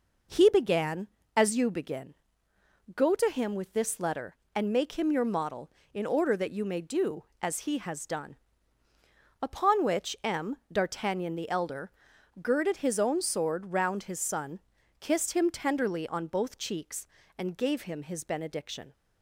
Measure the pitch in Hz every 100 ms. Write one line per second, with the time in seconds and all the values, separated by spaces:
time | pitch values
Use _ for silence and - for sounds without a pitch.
0 | _ _ _ - 403 403 240 165 156 165
1 | 208 _ _ - 214 226 240 170 143 135
2 | 131 - _ _ _ _ _ _ - -
3 | 285 403 440 262 214 202 185 220 220 -
4 | 170 147 120 _ _ 208 208 233 294 -
5 | 320 285 240 180 151 127 147 _ _ 202
6 | - 277 330 196 185 196 202 175 165 302
7 | 254 156 _ _ 180 - - 294 185 151
8 | - 156 143 139 _ _ _ _ _ _
9 | _ _ _ _ - - 381 427 262 175
10 | - - 220 165 170 285 _ 185 185 -
11 | 208 185 175 165 165 180 170 139 175 _
12 | _ - _ - 202 277 330 381 277 202
13 | 214 330 - 190 160 165 196 185 185 202
14 | - 180 - 170 139 175 _ _ _ _
15 | - 330 - 359 349 - 285 277 233 170
16 | 160 170 165 185 247 - - 180 - -
17 | - _ _ - 185 175 254 294 - 151
18 | 147 170 - 156 160 156 - - 131 _
19 | _ _